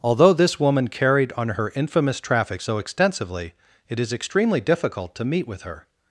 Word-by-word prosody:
Although 150 +11 +7
this 175 -1 +2
woman 140 -3 +2
carried 135 +2 +2
on 120 -1 -4
her 110 0 -4
infamous 140 -2 0
traffic 105 -6 -1
so 110 -2 -3
extensively, 100 - -2 0.3
it 115 - -6
is 120 -1 -2
extremely 195 - 0
difficult 100 - -2
to 115 - -6
meet 170 +7 -2
with 100 -4 -11
her. - - -13
125 Hz, 175 wpm, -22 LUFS, 110-165 Hz, 0.3 s, Although